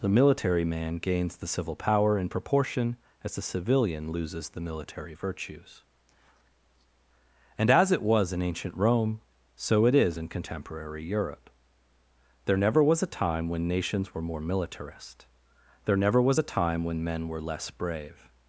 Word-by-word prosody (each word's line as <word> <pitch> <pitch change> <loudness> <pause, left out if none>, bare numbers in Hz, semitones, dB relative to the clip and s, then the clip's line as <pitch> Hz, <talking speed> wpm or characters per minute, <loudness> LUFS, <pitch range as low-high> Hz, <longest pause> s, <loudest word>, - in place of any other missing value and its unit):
The 100 - 0
military 100 -7 +5
man 80 0 -3
gains 90 0 -2
the - - -9
civil - - -3
power 105 0 +3
in 90 -2 -1
proportion 125 +1 0 0.3
as - - -6
the - - -5
civilian 90 -7 0
loses 80 -1 -5
the 85 - -10
military 80 0 -8
virtues. 90 +4 -9 1.7
And 110 +2 +2
as 185 +9 +7
it 185 - +3
was 105 -4 +3
in 90 0 -2
ancient 90 0 -4
Rome 110 +1 +2 0.4
so 110 0 +3
it 120 - +6
is 90 - +5
in 80 0 -7
contemporary 80 -1 -8
Europe. 100 +5 -4 1.0
There 95 - +3
never 105 +10 +5
was 160 +2 +4
a 190 - -2
time 80 0 -1
when 85 0 -2
nations 95 +2 -1
were 80 - -6
more 80 -1 -5
militarist. 90 +2 -6 0.6
There 100 -2 +3
never 100 +5 +4
was 135 +4 +4
a 155 - +4
time 85 - -1
when 85 -1 -3
men 80 -1 -4
were 80 0 -6
less 80 -1 -6
brave. 80 -7 -8
90 Hz, 160 wpm, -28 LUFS, 80-110 Hz, 1.7 s, as